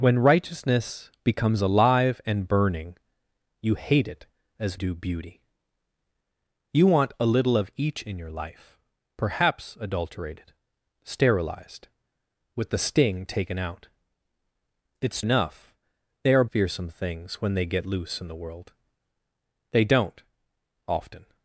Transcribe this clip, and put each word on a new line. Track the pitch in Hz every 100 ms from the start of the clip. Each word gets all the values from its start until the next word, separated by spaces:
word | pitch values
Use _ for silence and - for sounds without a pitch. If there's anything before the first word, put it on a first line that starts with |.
When | 123 123
righteousness | 127 175 - 170 139 123 - - - _
becomes | - - 113 110
alive | 98 101 120 127 131 123
and | - 104 92
burning, | 101 101 85 82 - _ _ _ _ _ _
you | 110
hate | 104 - 147 117
it | - - _ _ _
as | 104
do | 90 95 85
beauty. | 90 85 85 - _ _ _ _ _ _ _ _ _ _ _ _ _
You | 139 190
want | 160 135 -
a | 117
little | 117 123 117
of | 95 -
each | 151 -
in | 107 92
your | 82
life, | 78 78 - - _ _ _ _ -
perhaps | 107 - 175 - - -
adulterated, | 104 92 85 - 80 78 _ _ _ _ _ _
sterilized, | - - 131 98 80 90 - - _ _ _ _ _ _ _ -
with | 110
the | -
sting | - - 123 92 95
taken | 104 92 92
out. | 90 82 - _ _ _ _ _ _ _ _ _ _ _
It's | 127 -
enough | 110 127 82 - _ _ _ _ _ _
they | 135
are | 131
fearsome | 120 110 92 - 87
things | - 90 82 87 -
when | 104
they | 95
get | 87 92
loose | 87 95 85 -
in | 87
the | 82
world; | 82 85 - _ _ _ _ _ _ _ _ _ _
they | 117
don't, | 107 135 95 - _ _ _ _ _ _ -
often." | 85 - 87 _ _